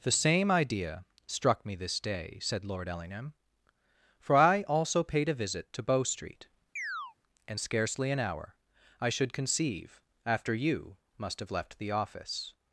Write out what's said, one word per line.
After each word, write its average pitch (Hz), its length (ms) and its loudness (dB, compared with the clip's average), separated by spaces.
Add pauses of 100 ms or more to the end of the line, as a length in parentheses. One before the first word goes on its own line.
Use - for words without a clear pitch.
"The 123 100 0
same 180 380 4
idea 101 560 0 (220)
struck - 360 2
me 104 120 -6
this 87 240 -4
day," 98 420 -6
said 101 240 -4
Lord 92 240 -6
Ellingham: 95 460 -8 (840)
"for - 160 4
I 180 280 8
also 160 400 2
paid 151 260 0
a 160 40 0
visit 101 400 -4
to 120 100 -6
Bow 131 200 4
Street, - 440 -6 (960)
and 104 140 -8
scarcely 120 540 -2
an 139 80 0
hour, 87 340 -6 (460)
I 123 100 0
should 123 240 -2
conceive, 131 680 -4 (240)
after 117 300 0
you 117 420 -2 (220)
must 98 220 -8
have 104 100 -10
left 90 300 -6
the 104 100 -6
office. - 640 -6 (180)